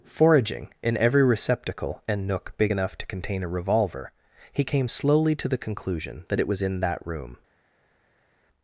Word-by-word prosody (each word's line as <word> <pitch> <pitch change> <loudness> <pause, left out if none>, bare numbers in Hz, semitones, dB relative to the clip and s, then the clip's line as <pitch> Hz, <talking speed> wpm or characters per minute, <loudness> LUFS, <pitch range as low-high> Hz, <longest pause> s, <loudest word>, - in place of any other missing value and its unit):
Foraging 145 -9 +4
in 115 0 +1
every 120 +5 +5
receptacle 120 -4 0
and 100 -3 -2
nook 95 -2 -4
big 105 -1 +3
enough 95 -2 -1
to - - -8
contain 95 -1 -5
a - - -3
revolver, 90 -4 -1 0.4
he 140 - +1
came 135 -2 0
slowly 155 +5 +3
to - - -3
the 130 - 0
conclusion 95 -7 -6
that - - 0
it - - +2
was 100 -1 -2
in 95 -1 -2
that 85 -3 -1
room. 70 -8 -8
105 Hz, 165 wpm, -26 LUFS, 95-125 Hz, 0.4 s, every